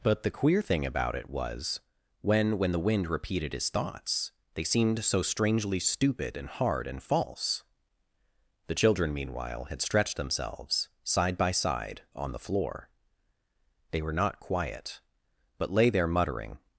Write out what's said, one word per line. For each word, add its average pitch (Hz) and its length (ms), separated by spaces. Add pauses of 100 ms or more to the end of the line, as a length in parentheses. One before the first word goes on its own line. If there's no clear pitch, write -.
But 107 200
the 101 80
queer 170 300
thing 82 260
about 62 300
it 60 140
was, 60 520 (400)
when 107 380
when 90 120
the 87 80
wind 95 300
repeated 78 440
his - 160
thoughts, - 600 (240)
they 82 80
seemed 110 400
so 95 200
strangely 107 560
stupid - 580
and 71 120
hard 82 380
and - 160
false! - 600 (1040)
The 82 60
children 90 380
meanwhile 62 520
had 71 160
stretched - 360
themselves, - 760 (140)
side 90 340
by 92 140
side, 58 500 (140)
on 67 180
the 60 60
floor. 90 500 (1040)
They 80 100
were 78 120
not 90 280
quiet, 80 600 (580)
but - 120
lay 110 180
there 90 200
muttering. 64 500 (200)